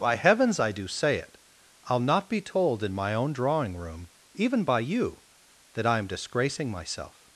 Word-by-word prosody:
"By 120 0 +3
heavens 215 - +5
I 110 - +2
do 100 -2 -8
say 90 - +1
it! - - -12 0.5
I'll 125 0 +1
not 175 +11 +2
be 215 -1 -1
told 175 - 0
in 105 -2 -2
my 100 +2 -2
own 130 +7 0
drawing 130 - 0
room, 85 0 -12 0.2
even 240 +2 +1
by 125 -8 +3
you, 115 - -2 0.5
that 115 - -4
I 115 -1 +4
am 100 - -5
disgracing 125 - -2
myself." 90 -5 -9
120 Hz, 190 wpm, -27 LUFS, 100-160 Hz, 0.5 s, heavens